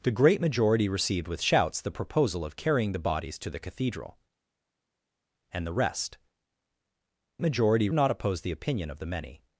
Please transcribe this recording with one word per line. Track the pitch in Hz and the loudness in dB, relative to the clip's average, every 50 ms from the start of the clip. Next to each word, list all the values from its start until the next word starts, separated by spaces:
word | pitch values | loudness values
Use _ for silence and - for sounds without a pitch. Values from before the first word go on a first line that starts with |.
| - | 0
The | 131 | 0
great | 110 107 131 160 202 - | 2 6 6 6 6 4
majority | 180 160 120 123 113 107 110 113 107 98 | 0 0 2 4 4 4 4 4 2 0
received | 95 98 - - 101 87 82 | 0 -2 -2 0 0 -2 -2
with | 85 85 78 | -4 -6 -4
shouts | - - 170 135 87 78 - - | 0 2 4 4 4 2 -2 -6
the | - 104 | -6 -6
proposal | - - 104 - - 156 143 107 90 87 80 | -6 -6 -8 -2 0 0 0 2 0 -4 -6
of | 78 - | -6 -10
carrying | - - 160 151 127 110 104 | -4 -2 0 0 2 0 0
the | 92 90 | -2 -2
bodies | 80 92 78 80 - 71 - - | -2 -2 -2 -2 -4 -8 -12 -10
to | - - | -10 -10
the | 69 71 | -10 -8
cathedral, | - 90 - - 127 127 - - 57 - - _ _ _ _ _ _ _ _ _ _ _ _ _ _ _ _ _ _ _ _ _ _ _ _ _ _ _ | -10 -12 -6 -4 -4 -4 -4 -6 -12 -12 -16 _ _ _ _ _ _ _ _ _ _ _ _ _ _ _ _ _ _ _ _ _ _ _ _ _ _ _
and | - 92 82 | -6 -6 -4
the | 85 87 | -4 -2
rest | 117 127 - - - - - - _ _ _ _ _ _ _ _ _ _ _ _ _ _ _ _ _ _ _ _ _ _ _ _ - | -2 -2 -2 -2 -6 -8 -10 -12 _ _ _ _ _ _ _ _ _ _ _ _ _ _ _ _ _ _ _ _ _ _ _ _ -4
majority | - 160 127 120 117 107 110 113 107 98 | -2 -2 2 4 4 4 4 4 2 2
not | 160 151 139 131 | 2 2 2 2
oppose | 117 - - 104 95 85 | 0 -2 -2 -2 -2 -2
the | - 92 | -4 -6
opinion | 80 - - 151 139 104 82 76 | -6 -4 -4 -4 -4 -2 -4 -6
of | 71 - | -8 -8
the | 82 | -8
many. | 82 90 82 80 - 65 - _ _ _ | -6 -6 -6 -8 -10 -16 -20 _ _ _